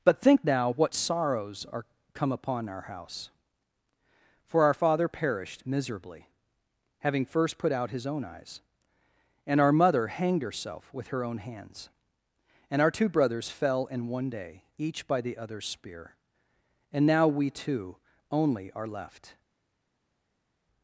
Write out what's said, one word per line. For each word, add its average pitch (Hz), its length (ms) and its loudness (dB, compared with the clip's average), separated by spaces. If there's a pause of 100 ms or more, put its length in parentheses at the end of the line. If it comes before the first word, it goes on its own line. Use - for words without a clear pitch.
"But - 180 6
think 269 240 8
now 127 280 2
what 147 220 2
sorrows 131 760 -2
are 117 140 -8 (280)
come 139 180 -2
upon 120 360 -4
our 95 140 -8
house. - 480 -14 (1120)
For 160 200 4
our 147 100 6
father 160 340 2
perished 113 580 -4
miserably, 113 640 -6 (680)
having 139 260 0
first 160 320 0
put 160 140 0
out 123 200 -2
his 123 140 -8
own 143 180 -4
eyes; 82 380 -14 (840)
and 143 140 2
our 143 140 6
mother 151 340 4
hanged 180 340 0
herself 101 520 -10
with 131 140 -10
her 127 180 -2
own 117 140 -6
hands; 101 500 -14 (800)
and 143 120 2
our 160 100 6
two 220 180 2
brothers 123 400 2
fell 131 380 0
in 120 200 -4
one 127 220 -2
day, 95 340 -10 (140)
each 156 280 -6
by 135 140 0
the 117 160 -6
other's 110 320 -10
spear; - 480 -14 (800)
and 147 120 4
now 160 220 6
we 143 220 2
two 104 480 -6 (340)
only 139 400 0
are 110 160 -8
left. - 480 -12 (1500)